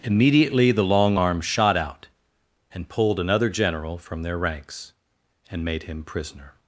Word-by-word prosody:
Immediately 130 +3 +4
the 110 -3 +1
long 100 +1 +3
arm 90 -3 +1
shot 105 +2 +2
out, 80 -4 -5 0.7
and 90 -2 -11
pulled 105 -3 0
another 105 +6 +1
general 85 -6 -3
from 85 -1 -11
their 85 +1 -5
ranks, 80 -5 -7 0.6
and 80 - -7
made 80 -1 -5
him 80 -2 -11
prisoner. - - -11
90 Hz, 155 wpm, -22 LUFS, 85-110 Hz, 0.7 s, Immediately